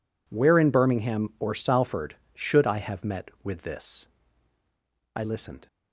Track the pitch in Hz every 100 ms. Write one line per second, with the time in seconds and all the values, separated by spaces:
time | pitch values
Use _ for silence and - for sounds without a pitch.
0 | _ _ _ 107 143 170 151 127 131 120
1 | 117 110 107 _ 107 107 - 127 127 90
2 | 76 - _ - - 147 120 107 101 98
3 | 107 92 - _ 98 87 82 73 - -
4 | - _ _ _ _ _ _ _ _ _
5 | _ 113 110 110 - 65 _ _ _